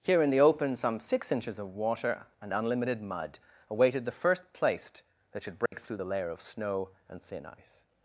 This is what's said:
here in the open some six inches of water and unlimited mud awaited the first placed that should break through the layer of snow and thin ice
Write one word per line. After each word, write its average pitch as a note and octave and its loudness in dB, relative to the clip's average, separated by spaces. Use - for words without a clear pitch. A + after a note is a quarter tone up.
here F3+ 6
in C#3+ 4
the C3+ 4
open D3 6
some A2+ -2
six - -2
inches A2 -4
of F#2+ -10
water A2+ -2
and G#2 -6
unlimited A#2 0
mud E2+ -8
awaited B2+ 2
the A#2 -6
first - 0
placed - -2
that G#2 -8
should F2+ -12
break - -2
through A2 -8
the G2 -6
layer F#2 -2
of E2 -8
snow G2 -6
and F2+ -16
thin D2+ -12
ice - -20